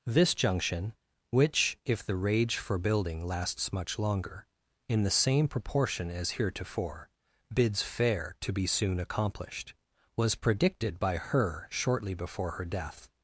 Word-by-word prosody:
This 165 +8 +6
junction, 90 +3 0 0.4
which, 140 +6 +4
if 115 -6 0
the 100 - -2
rage 110 +5 +2
for 95 - -2
building 90 -4 -1
lasts 90 0 -2
much 95 -3 -4
longer, 105 -4 -3 0.4
in 110 -2 +2
the 100 - +1
same 135 +8 +5
proportion 125 -8 -1
as 85 -1 -2
heretofore, - - -4 0.4
bids 115 -5 +3
fair 115 -8 0
to - - -3
be 95 -1 -1
soon 95 -1 +2
accomplished, 100 +3 -4 0.4
was 115 -1 +2
predicted 115 - +1
by 95 -2 0
her - - 0
shortly 110 -7 0
before 90 0 -5
her 90 0 -6
death. 85 - -7
100 Hz, 140 wpm, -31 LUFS, 90-115 Hz, 0.4 s, This